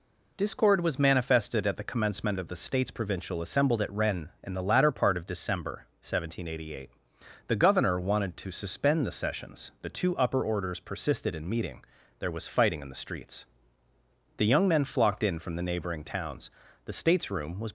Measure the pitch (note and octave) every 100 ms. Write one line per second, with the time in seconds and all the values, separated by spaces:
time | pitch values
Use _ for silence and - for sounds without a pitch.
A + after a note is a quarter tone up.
0 | _ _ _ - G#3 - G#3+ F#3+ E3+ C3+
1 | C#3 C3+ - B2+ - A2 G2 F2+ - A#2
2 | G#2+ G2+ G#2+ F#2+ F2 F2+ - C3 B2+ -
3 | G#2 F#2 - E2+ E2+ C#3 C#3 A2+ G2+ G2+
4 | G#2+ F#2 D#2 _ - F#2 F#2 A#2+ D3+ -
5 | G#2+ F2+ F#2 F2+ - F#2 D2+ A#1 - _
6 | - F#2 E2+ - E2+ D#2+ D#2 C#2+ C2+ _
7 | _ _ - - - G#2+ F3 G3 A2 F2+
8 | F2+ G#2+ G2 - F#2+ - F#2+ - C#3+ E3
9 | G2+ - D#2 - - - - _ E2+ -
10 | F3+ E3 B2 C3 G#2 G#2+ F#2 F2 - F#2+
11 | - D3+ G#2 E2 E2 A#2 E2+ A#1+ - _
12 | _ _ F#2 E2 - - A2 D#2 C#2 C2
13 | - D#2+ - - - _ _ _ _ _
14 | _ _ _ - G#2+ C#3+ G3 D#3 C#3 C3+
15 | A2 G2 G#2 E2+ - E2 F2+ F2 F2 D#2+
16 | D2+ G2 D#2+ C2 - _ - _ - -
17 | D#3+ F3 - F#2 D2 F#2 A2